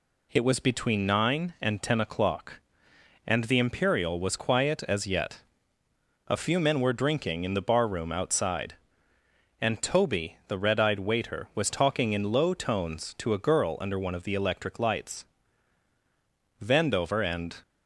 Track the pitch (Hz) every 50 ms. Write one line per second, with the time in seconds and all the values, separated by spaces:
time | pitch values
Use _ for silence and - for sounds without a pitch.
0 | _ _ _ _ _ _ - 123 117 127 127 - - 131 120 - - 123 110 101
1 | 98 95 101 104 110 117 135 156 175 175 - _ - 110 107 101 - - 123 113
2 | 107 - - - 110 92 80 - - - - - _ _ _ _ _ _ _ -
3 | - _ _ _ _ - 110 120 113 113 131 123 123 123 - - 185 196 175 113
4 | 87 82 85 87 90 95 - - - - 131 123 135 147 156 - - - 101 101
5 | 98 98 92 85 - - - - _ _ _ _ _ _ _ _ _ _ _ _
6 | _ _ _ _ _ - - - - - 165 185 160 147 156 139 123 127 120 110
7 | 131 147 156 143 - 95 82 85 90 92 98 98 92 - 113 120 120 107 98 85
8 | 80 80 82 90 92 - - - 104 92 90 78 53 - - _ _ _ _ _
9 | _ _ _ _ _ _ _ _ _ _ _ _ - 113 113 - - - - 180
10 | 202 151 107 87 80 85 - _ _ - 107 92 98 104 110 110 110 107 104 98
11 | 95 101 113 120 113 - - - - - _ 107 101 - - - 139 139 - -
12 | 127 110 104 101 101 104 110 131 160 180 185 - - - 117 98 87 82 80 82
13 | - - - - - 117 107 95 - 147 160 156 107 82 78 - - 101 98 95
14 | 95 90 90 87 - 104 98 98 98 95 87 - - 95 - - 117 110 104 73
15 | - - - - - _ _ _ _ _ _ _ _ _ _ _ _ _ _ _
16 | _ _ _ _ _ _ _ _ _ _ _ _ 104 104 131 156 165 143 101 92
17 | 87 - 101 110 104 87 85 85 85 85 - - _ _ _ _ _